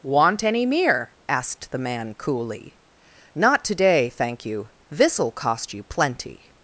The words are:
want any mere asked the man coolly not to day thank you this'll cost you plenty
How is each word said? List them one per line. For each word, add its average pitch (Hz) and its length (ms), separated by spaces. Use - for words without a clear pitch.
want 151 400
any 226 220
mere 262 500
asked - 420
the 131 60
man 120 380
coolly 117 640
not 233 300
to 202 100
day 165 340
thank 120 360
you 107 240
this'll 170 420
cost - 420
you 101 100
plenty - 680